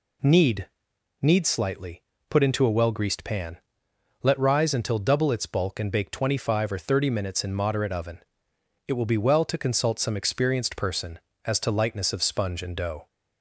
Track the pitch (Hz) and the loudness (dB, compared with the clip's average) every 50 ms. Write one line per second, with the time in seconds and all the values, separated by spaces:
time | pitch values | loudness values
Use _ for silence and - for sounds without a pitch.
0 | _ _ _ _ 135 139 156 180 170 127 104 95 92 _ _ _ _ _ _ _ | _ _ _ _ 4 6 6 8 6 4 2 -2 -6 _ _ _ _ _ _ _
1 | _ _ _ _ - 147 175 190 160 - - - 107 95 92 - 95 90 85 - | _ _ _ _ 2 4 4 4 2 0 -2 0 -2 -2 -2 -6 -8 -10 -10 -12
2 | _ _ _ _ _ _ - 151 139 135 127 - 135 117 104 113 117 117 110 110 | _ _ _ _ _ _ 2 2 4 4 4 4 2 4 4 4 2 2 2 -2
3 | 104 98 - - - - 110 98 87 82 85 - _ _ _ _ _ _ _ _ | -2 -2 -4 -6 -6 -6 -4 -4 -4 -8 -10 -14 _ _ _ _ _ _ _ _
4 | _ _ _ _ - 131 139 135 131 135 139 147 160 156 143 123 107 - 117 107 | _ _ _ _ 0 0 2 2 2 2 2 2 2 0 0 -2 0 0 -2 0
5 | 101 131 139 147 156 147 123 107 - - - 98 90 95 _ - 107 101 90 104 | 2 2 2 2 2 0 0 -2 -4 -4 -2 -2 -2 -2 _ -4 -4 -2 0 -2
6 | 98 - - - 131 135 143 131 - - 110 107 107 101 101 90 - - 135 139 | -2 -2 -4 -4 -2 -2 -2 -2 -2 -2 0 0 0 -2 -4 -6 -2 0 0 2
7 | 143 139 120 107 101 98 95 - - 98 98 98 101 107 107 107 107 101 92 87 | 2 0 0 0 -2 -4 -4 -4 -4 -4 -2 0 0 0 0 -2 -2 -2 -4 -6
8 | 82 87 85 - _ _ _ _ _ _ _ _ _ _ _ _ _ - 139 120 | -6 -8 -12 -16 _ _ _ _ _ _ _ _ _ _ _ _ _ -4 -2 -2
9 | 117 104 117 107 101 127 147 156 160 - - 151 - 131 117 - - 117 110 - | 0 0 0 2 4 4 4 4 2 0 -4 -4 -2 -2 -2 0 0 0 -2 -2
10 | - 120 107 101 - - - - 127 127 131 127 117 - - - - 95 87 - | -4 -4 -4 -2 -4 -6 -2 0 0 0 2 0 -2 -6 -6 -4 -4 -4 -2 -4
11 | - 85 82 - _ _ _ _ _ - 110 - - 117 104 104 110 117 - 104 | -8 -8 -12 -14 _ _ _ _ _ -4 -4 -2 -2 0 0 2 0 0 -2 -4
12 | 92 - - 92 - - - - 98 92 90 85 92 90 87 87 90 85 78 73 | -4 -4 -2 -2 -4 -2 -2 -2 -2 -2 -4 -6 -6 -6 -6 -4 -4 -6 -6 -8
13 | - _ _ _ _ _ _ _ | -14 _ _ _ _ _ _ _